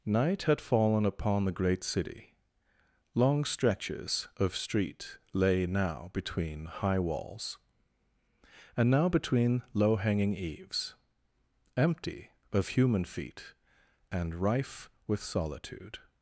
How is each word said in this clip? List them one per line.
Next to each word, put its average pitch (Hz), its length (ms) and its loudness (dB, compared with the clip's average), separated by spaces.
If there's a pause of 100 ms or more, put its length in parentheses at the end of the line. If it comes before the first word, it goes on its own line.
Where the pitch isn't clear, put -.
Night 127 380 0
had 151 160 2
fallen 110 460 2
upon 101 400 0
the 95 60 0
great 92 320 0
city. - 500 -6 (800)
Long 143 320 2
stretches - 920 -2
of 95 180 2
street - 640 -4 (140)
lay 92 340 4
now 87 460 -2
between 78 540 -4
high 95 340 0
walls, - 580 -6 (1160)
and 120 120 4
now 147 200 4
between 123 520 2 (120)
low 104 240 4
hanging 104 360 2
eaves, 85 600 -8 (800)
empty - 560 -2 (220)
of 98 160 2
human 123 340 4
feet - 520 -10 (560)
and 85 240 -2
rife 104 560 -2 (160)
with 104 160 -2
solitude. 82 760 -6 (240)